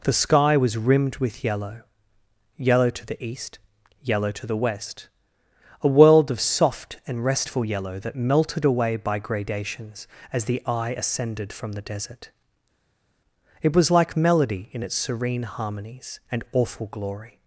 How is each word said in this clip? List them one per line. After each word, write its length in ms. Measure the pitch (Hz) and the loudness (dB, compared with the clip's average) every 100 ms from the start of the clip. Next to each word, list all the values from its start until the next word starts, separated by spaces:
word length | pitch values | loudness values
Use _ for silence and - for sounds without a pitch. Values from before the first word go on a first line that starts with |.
The 100 | - | 0
sky 440 | 127 - 147 147 151 | -2 2 4 4 4
was 220 | 127 110 | 2 0
rimmed 380 | 117 139 139 - | 2 4 2 -2
with 260 | 123 - | -6 -4
yellow; 400 | 120 104 101 117 _ _ _ _ _ _ _ - | -4 -4 -6 -12 _ _ _ _ _ _ _ -4
yellow 320 | 127 123 123 | 2 4 4
to 160 | 120 | -2
the 180 | - - | -10 -10
east, 360 | 117 127 - - _ _ _ _ | -8 -10 -14 -18 _ _ _ _
yellow 300 | 127 104 104 | -2 0 0
to 140 | 101 113 | -4 -4
the 100 | 110 | -2
west; 540 | 120 104 - - - _ _ _ _ _ _ - | -2 -4 -12 -16 -20 _ _ _ _ _ _ -2
a 60 | 143 | 4
world 420 | 135 156 160 143 | 10 10 10 6
of 100 | 113 | -2
soft 560 | - - 151 - - - - | -4 2 0 0 -18 -16 -8
and 160 | 120 | -4
restful 440 | 123 135 - 131 110 | -2 -2 -4 -4 -2
yellow 340 | 101 95 95 | -4 -6 -8
that 160 | - 139 | -8 -4
melted 480 | 123 147 156 - | 2 2 2 0
away 320 | 143 123 113 110 | 2 2 0 -2
by 220 | 107 104 | -2 -4
gradations 920 | 104 107 101 104 101 - 107 104 - - - | -4 -4 -4 -6 -6 -10 -14 -16 -20 -20 -6
as 140 | 127 107 | -4 -2
the 160 | 120 - | -4 -2
eye 280 | 117 117 127 | -4 -4 -6
ascended 560 | - - 117 107 101 | -6 -4 -6 -6 -8
from 220 | - 110 | -8 -8
the 140 | 104 - | -8 -8
desert. 420 | 104 - - - _ _ _ _ _ _ _ _ _ _ _ _ _ | -10 -10 -14 -20 _ _ _ _ _ _ _ _ _ _ _ _ _
It 120 | 160 | 2
was 140 | 160 165 | 4 6
like 260 | 170 165 | 4 4
melody 540 | 160 165 170 127 95 110 | 2 2 4 2 -2 -8
in 100 | 120 | -8
its 120 | 98 | -6
serene 480 | - - 117 123 123 | -6 -6 -4 -4 -4
harmonies 760 | 113 - 107 104 104 127 - - _ | -6 -6 -6 -6 -10 -14 -16 -18 _
and 140 | 120 - | -8 -2
awful 320 | 127 117 - | 0 0 -4
glory. 540 | 107 107 101 101 113 _ | -10 -6 -8 -8 -14 _